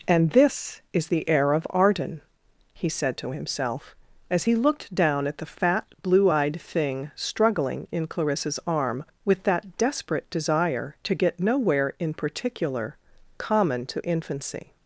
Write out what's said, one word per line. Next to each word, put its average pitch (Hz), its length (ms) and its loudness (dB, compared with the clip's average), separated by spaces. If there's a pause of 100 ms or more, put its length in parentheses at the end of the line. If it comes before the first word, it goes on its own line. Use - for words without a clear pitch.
"And 165 240 4
this - 500 4 (120)
is 165 140 0
the 160 220 -2
heir 143 240 4
of 160 160 0
Arden," 185 520 0 (520)
he - 160 -4
said 135 280 -2
to 131 140 -8
himself, 139 640 -6 (340)
as 180 160 0
he 233 120 4
looked 269 380 0
down 147 320 2
at 147 120 -4
the - 80 -8
fat - 560 -2
blue 190 280 4
eyed 151 320 0
thing 143 540 -4
struggling 151 760 -2
in 165 160 -4
Clarissa's 147 600 -4
arm, 139 380 -2 (200)
with 190 200 0
that 185 320 -2
desperate - 520 -2
desire 151 760 -2
to 196 100 -2
get 170 240 0
nowhere 185 600 0
in 160 140 -2
particular, 147 840 -4 (420)
common 156 480 0
to - 180 -6
infancy. - 680 -4 (120)